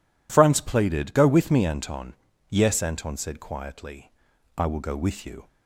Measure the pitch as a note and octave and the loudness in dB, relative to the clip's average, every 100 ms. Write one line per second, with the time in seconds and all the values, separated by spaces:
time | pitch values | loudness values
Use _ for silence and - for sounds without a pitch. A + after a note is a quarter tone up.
0 | _ _ - - D3+ C#3+ - A#2+ G2+ D#2 | _ _ 0 6 6 4 0 0 2 0
1 | D2 - C#3+ D#3 - C#3+ F2+ D2 - C#2 | 0 4 4 4 2 2 2 -2 -8 -12
2 | B1 - _ _ _ G2 G#2+ - E2 D#2+ | -12 -18 _ _ _ 2 2 2 -4 -4
3 | E2 C#2+ - D2 - D2 C#2 - D2 C#2 | -8 -8 -10 -12 -12 -12 -12 -14 -16 -16
4 | - _ _ _ _ - E2 D#2 D2+ C#2+ | -20 _ _ _ _ -4 -2 -2 -6 -4
5 | F#2 - - A#1+ - _ | -4 -4 -14 -16 -20 _